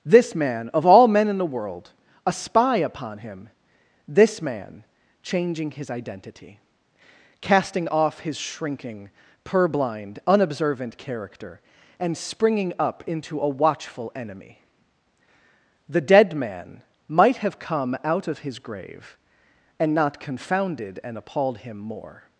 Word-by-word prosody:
This 235 +1 +7
man, 125 -8 -3
of 155 +5 0
all 210 +8 +10
men 210 -1 +4
in 205 -2 -1
the 185 - -1
world, 105 - -8 0.3
a - - +2
spy 235 +2 +2
upon 110 - -5
him; 105 -1 -15 0.6
this 215 +8 +5
man, - - -9 0.4
changing 170 -5 -4
his 140 -1 -11
identity; 120 -6 -12 0.8
casting 190 -2 +2
off 155 0 0
his 155 -4 -7
shrinking, 125 -9 -8 0.4
purblind, 135 - -1
unobservant 150 - +1
character, 115 -8 -11 0.4
and 170 -3 -4
springing 200 0 -1
up - - -3
into 160 -3 -6
a 145 - 0
watchful 145 -4 -1
enemy! 105 -7 -14 1.3
The 170 +4 0
dead 195 -3 +7
man 90 -11 -8 0.3
might 180 - +5
have 200 -5 -4
come 130 -5 -4
out 165 +4 -1
of 155 - -5
his 135 -5 -10
grave, 105 -7 -15 0.6
and 155 -1 +1
not 150 -3 0
confounded 150 - -5
and 120 -2 -10
appalled 130 +2 -5
him 115 -5 -14
more. 110 +1 -13
150 Hz, 130 wpm, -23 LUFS, 120-180 Hz, 1.3 s, all